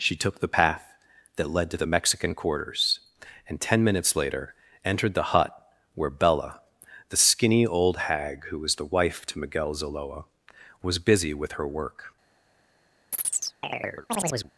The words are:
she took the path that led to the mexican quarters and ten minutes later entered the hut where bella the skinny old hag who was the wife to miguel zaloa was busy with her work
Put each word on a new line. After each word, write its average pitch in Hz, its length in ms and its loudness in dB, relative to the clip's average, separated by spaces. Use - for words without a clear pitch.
she - 140 0
took - 240 -2
the - 180 0
path - 380 2
that 78 140 -2
led 85 220 0
to - 60 -6
the - 80 0
mexican 85 520 0
quarters - 640 -2
and 76 100 -6
ten 113 240 2
minutes 98 320 2
later 67 380 -4
entered 98 320 0
the - 160 0
hut 85 240 4
where 76 140 -2
bella 71 500 2
the - 120 2
skinny 117 420 4
old 87 460 2
hag 73 360 -4
who 78 120 -8
was 78 160 -2
the 76 160 -8
wife 90 360 2
to - 120 -10
miguel 73 340 -4
zaloa 73 520 -8
was 87 240 0
busy 87 260 4
with 73 200 -6
her 76 140 -4
work 73 440 -8